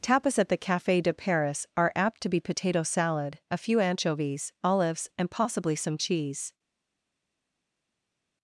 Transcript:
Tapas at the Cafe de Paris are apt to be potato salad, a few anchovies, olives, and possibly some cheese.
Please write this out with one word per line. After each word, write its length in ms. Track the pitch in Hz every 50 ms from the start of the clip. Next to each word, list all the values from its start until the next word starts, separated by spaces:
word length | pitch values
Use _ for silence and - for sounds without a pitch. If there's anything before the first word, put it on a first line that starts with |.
Tapas 380 | - - 247 269 - 277 - 226
at 100 | 190 -
the 80 | 180
Cafe 420 | - - - 185 180 - - 185 180
de 120 | 160 175 165
Paris 540 | - - 196 175 160 151 143 147 - - _ _
are 140 | 175 170 170 -
apt 260 | - 190 220 - _
to 80 | - 196
be 100 | 175 170
potato 420 | _ - 170 - - 185 175 170
salad, 560 | 160 - - 185 170 165 160 151 143 143 147 - _ _
a 60 | 175
few 220 | 175 - - 226 226
anchovies, 720 | 196 180 180 - - 175 156 147 151 143 139 143 - - _ _ -
olives, 460 | 180 190 196 175 165 165 - - - _
and 120 | - 180 175
possibly 460 | - - 226 240 - 208 175 165 156
some 220 | 147 - 165 156
cheese. 560 | 156 - - 185 165 147 143 139 - - - _ _ _ _ _ _ _ _ _ _ _ _ _ _ _ _ _ _ _ _ _ _ _ _ _ _ _ _ _ _ _ _ _ _ _ _ _ _ _